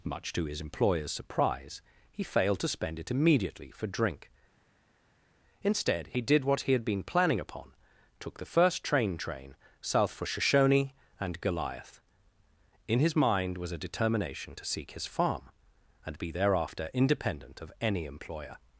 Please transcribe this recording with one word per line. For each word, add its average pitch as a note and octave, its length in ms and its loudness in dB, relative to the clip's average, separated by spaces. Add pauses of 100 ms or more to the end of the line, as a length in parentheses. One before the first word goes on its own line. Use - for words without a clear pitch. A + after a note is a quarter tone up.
Much D#2+ 300 -6
to E2+ 120 0
his D2+ 160 -8
employer's D#2+ 500 0
surprise, - 680 -2 (300)
he - 120 -8
failed G2 360 2
to E3+ 80 -2
spend D#2+ 320 -4
it D#2+ 120 -8
immediately B2 600 2
for - 160 -6
drink. G2+ 420 -2 (1300)
Instead, F#2 440 0
he B2+ 140 -2
did C#3 220 4
what C#3 180 2
he - 100 0
had A#2+ 140 2
been G2+ 180 0
planning E3+ 360 2
upon, D2+ 320 -10 (480)
took - 180 -10
the F#2 80 -8
first F3 380 2
train A2 340 2
train C#2 380 -8 (260)
south G#2+ 300 2
for - 140 -6
Shoshone C#3 680 4 (260)
and F2 220 -4
Goliath. D#2+ 580 -2 (880)
In A#2 120 2
his D#3 160 2
mind F#2+ 420 4
was F2 140 -4
a E2+ 60 -4
determination F2+ 800 -2
to - 100 -14
seek - 260 -6
his - 140 -8
farm - 440 -2 (560)
and D#2 140 -8
be E2+ 140 -6
thereafter E2+ 640 0
independent A2 680 0
of D#2+ 100 -12 (100)
any F#2+ 240 0
employer. C#2+ 520 -10 (220)